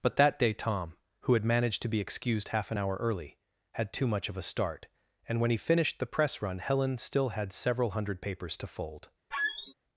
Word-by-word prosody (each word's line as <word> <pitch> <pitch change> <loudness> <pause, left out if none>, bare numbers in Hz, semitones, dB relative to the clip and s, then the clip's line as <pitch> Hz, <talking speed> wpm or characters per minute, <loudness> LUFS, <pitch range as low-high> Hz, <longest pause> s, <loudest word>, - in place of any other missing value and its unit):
But - - +1
that 145 0 +6
day 120 -4 +4
Tom, 90 -6 -3 0.2
who 125 - +4
had 115 -2 +3
managed 120 -1 +3
to - - -1
be 110 -1 0
excused 110 +1 0
half 110 -2 -1
an 110 - -1
hour 95 -1 -1
early, 100 -9 -3 0.4
had 110 -3 -3
too 130 - +1
much 105 -3 0
of - - -8
a - - -4
start - - 0 0.4
and 115 0 +1
when 120 0 +3
he - - +4
finished 165 +7 +2
the 130 - -2
press 150 -1 +1
run 95 -3 -3
Helen 135 +5 0
still 135 +2 +1
had 105 -3 -4
several 120 +1 +2
hundred 105 -3 -3
papers 90 -4 -4
to - - -7
fold. 75 -1 -10
110 Hz, 210 wpm, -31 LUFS, 100-125 Hz, 0.4 s, that